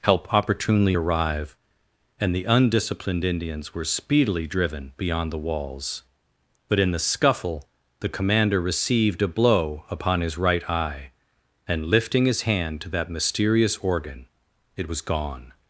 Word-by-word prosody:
Help 100 +2 +2
opportunely 105 -2 +3
arrive, 80 -3 -1 0.6
and 95 -3 +1
the 90 0 -3
undisciplined 110 -6 +2
Indians 80 -4 -4
were 80 -1 -5
speedily 100 - +1
driven 75 -5 -3
beyond 85 -3 -3
the - - -4
walls, 70 -4 -5 0.7
but 105 - +2
in 95 -2 +4
the 85 - -3
scuffle 80 -2 +1 0.3
the - - -3
Commander 100 0 +2
received 105 +3 +1
a 100 - +3
blow 80 -7 +2
upon 90 -1 -1
his 80 -1 -3
right 90 -1 +1
eye, 75 -5 -3 0.6
and, 80 -2 -2
lifting 115 +6 +3
his 125 -4 +2
hand 85 -8 -1
to - - -9
that 85 -1 -3
mysterious 105 +6 +2
organ, 75 -9 -4 0.5
it - - -5
was 80 -1 -4
gone. 75 -6 -5
85 Hz, 140 wpm, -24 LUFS, 80-100 Hz, 0.7 s, in